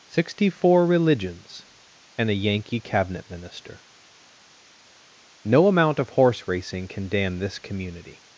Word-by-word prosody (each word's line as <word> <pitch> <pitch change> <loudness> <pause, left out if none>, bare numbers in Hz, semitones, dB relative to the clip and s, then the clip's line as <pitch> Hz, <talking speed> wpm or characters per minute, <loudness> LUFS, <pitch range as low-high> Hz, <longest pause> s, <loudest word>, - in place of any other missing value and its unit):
Sixty 195 +4 -1
four 180 -1 +4
religions 155 - -1 0.5
and 115 -1 0
a - - +1
Yankee 105 +3 -2
cabinet 95 -5 -4
minister. 90 -1 -16 1.6
No 130 - +5
amount 165 -7 +3
of 140 - -2
horse 125 -5 +2
racing 90 +1 -6
can 95 0 -9
damn 95 -3 -2
this 100 0 -6
community. 90 -3 -12
105 Hz, 120 wpm, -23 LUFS, -, 1.6 s, No